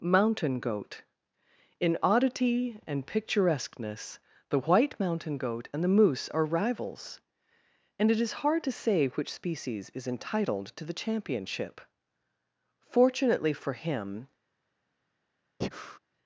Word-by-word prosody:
Mountain 185 - +3
Goat 105 -4 -5 0.8
In 170 -1 +3
oddity 245 -1 +2
and 140 -3 -3
picturesqueness, 160 - -1 0.3
the 145 - +2
white 185 - +4
mountain 165 -6 -2
goat 120 -3 -4
and 150 +4 -3
the 185 +1 +3
moose 200 -11 +5
are 160 +1 +1
rivals; 170 +10 -3 0.8
and 215 +1 +5
it 225 0 +4
is 230 -2 -1
hard 305 +3 +2
to 270 - -1
say 185 - +2
which 145 +3 -4
species 130 - -6
is 130 -1 -9
entitled 125 - -2
to 160 - -9
the 170 - -6
championship. 220 +4 -4 1.0
Fortunately 250 - +4
for 140 -1 -4
him 125 -6 -5
170 Hz, 115 wpm, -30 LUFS, 135-220 Hz, 1.0 s, moose